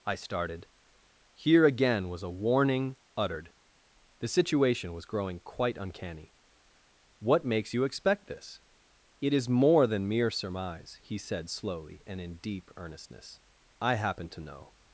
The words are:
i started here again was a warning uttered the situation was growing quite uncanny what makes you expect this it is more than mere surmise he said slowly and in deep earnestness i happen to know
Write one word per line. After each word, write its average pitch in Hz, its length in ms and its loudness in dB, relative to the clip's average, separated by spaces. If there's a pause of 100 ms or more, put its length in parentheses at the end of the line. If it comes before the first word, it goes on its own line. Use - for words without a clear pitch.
i 101 100 -2
started 87 500 -6 (680)
here 160 300 6
again 120 440 4
was 87 140 -8
a 92 60 -6
warning 131 680 2 (200)
uttered 98 360 -2 (680)
the 120 80 -6
situation 135 680 2
was 85 120 -10
growing 95 360 -4
quite - 360 -4
uncanny 87 560 -10 (880)
what 135 260 2
makes 110 300 -2
you 120 100 0
expect 190 420 -2
this - 360 -16 (580)
it 139 140 0
is 123 160 0
more 139 360 6
than 101 220 0
mere 113 220 2
surmise 92 720 -8
he - 160 -8
said 85 320 -8
slowly 85 560 -8
and 95 120 -10
in 87 180 -10
deep 95 420 -10
earnestness 78 640 -16 (400)
i 120 140 2
happen 95 340 -4
to - 100 -14
know 71 320 -16 (220)